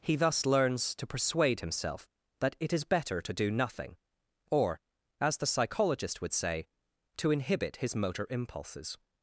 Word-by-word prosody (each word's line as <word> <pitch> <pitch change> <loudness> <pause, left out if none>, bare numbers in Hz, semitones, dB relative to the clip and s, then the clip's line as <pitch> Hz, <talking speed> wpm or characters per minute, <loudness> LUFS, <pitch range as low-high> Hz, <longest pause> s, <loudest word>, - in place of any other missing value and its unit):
He 160 - +2
thus 160 -2 +3
learns 130 -2 +4
to 140 - -8
persuade 140 0 +3
himself 85 - -4 0.3
that 130 +1 +1
it 160 0 -3
is 160 -3 +1
better 155 - 0
to - - -6
do 105 -1 0
nothing, 120 0 -3 0.5
or, - - +2 0.4
as - - +3
the - - -3
psychologist - - +1
would - - -4
say, 80 -1 +1 0.5
"to 155 - +2
inhibit 150 +6 0
his 125 -4 -2
motor 105 -1 -2
impulses." 120 - -6
130 Hz, 155 wpm, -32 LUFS, 110-155 Hz, 0.5 s, learns